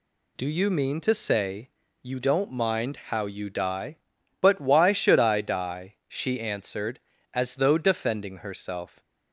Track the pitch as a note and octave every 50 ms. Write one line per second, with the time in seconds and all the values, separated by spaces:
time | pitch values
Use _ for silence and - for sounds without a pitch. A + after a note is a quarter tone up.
0 | _ _ _ _ _ _ _ - B2+ C#3+ D#3 E3+ G3 G#3 F#3+ D#3 C3+ C3+ C#3+ D#3+
1 | - - A3 - - - B2+ A2 G2+ G2 F#2+ G#2 B2 _ _ _ _ _ _ _
2 | _ B2 C3 C3 B2 C3+ D3 F3+ G3+ - C3 B2 A#2 A2+ A2+ A2 A#2 C3+ D3 -
3 | - - A#2 A2 G#2 G#2 G2+ G2+ G#2 G2+ G2 G2+ F#2+ F#2 F#2 F#2+ G#2 C3 D#3+ _
4 | _ _ _ _ _ _ _ _ - F#3+ G3 - D3 C3 C#3 D#3 E3+ F#3+ G#3 -
5 | - G#3 E3+ C#3 A#2+ A2+ G#2+ G#2+ G#2 - G2+ F#2 F#2 F2+ F2 F2+ F#2 G2 _ _
6 | _ _ - - - C3+ B2+ A#2 A2+ A2 G#2 G2+ - - - G#2+ G#2 A2+ C3 -
7 | _ _ _ _ _ _ - B2 B2+ B2 - C3 C3+ C#3 D3+ E3 D#3 G3 F3+ -
8 | - B2 A2 G#2+ G2+ G2 F#2+ F2+ F#2+ G#2 F#2 - - - F2+ F2 F2 - _ _
9 | _ _ _ _ _ _